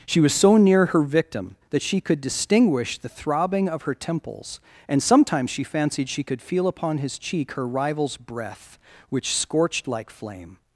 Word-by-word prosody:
She 170 - +1
was 145 -3 +5
so 200 +2 +7
near 190 -3 +7
her 170 -2 +3
victim 140 - -2
that 145 -2 -1
she 195 -1 -1
could 165 -4 -1
distinguish 150 - +2
the - - -12
throbbing 185 +6 -1
of 160 -2 -7
her 140 -3 -4
temples, 165 +2 -8 0.3
and 140 -1 +1
sometimes 175 - +4
she 140 - -4
fancied 150 -3 -3
she 145 - -4
could 130 -3 -7
feel 180 +6 -2
upon 165 -3 -3
his 140 -3 -6
cheek 160 -9 -5
her 130 -2 -5
rival's 140 +1 -3
breath, 115 -3 -13 0.3
which - - -2
scorched 165 +1 0
like 115 -4 -6
flame. 95 -4 -15
150 Hz, 180 wpm, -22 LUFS, 130-175 Hz, 0.3 s, so